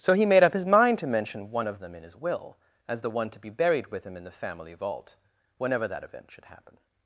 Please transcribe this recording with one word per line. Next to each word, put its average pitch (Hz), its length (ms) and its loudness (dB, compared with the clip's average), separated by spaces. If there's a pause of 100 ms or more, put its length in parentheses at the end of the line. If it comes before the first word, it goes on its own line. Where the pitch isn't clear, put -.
So 185 120 4
he 208 120 4
made 190 160 8
up 175 120 6
his 190 120 -2
mind 220 320 6
to - 80 -6
mention 107 460 -2
one 113 160 -2
of 101 100 -6
them 90 160 -14
in 85 80 -16
his 82 140 -20
will, 156 420 -6 (300)
as 113 140 -6
the 113 100 -4
one 110 180 -2
to - 100 -16
be 107 120 -14
buried 156 400 0
with 95 120 -8
him 92 140 -12
in 87 60 -12
the 90 80 -14
family 85 420 -10
vault, 87 420 -8 (440)
whenever 127 280 0
that 80 160 -6
event - 280 -18
should - 140 -20
happen. - 340 -20 (260)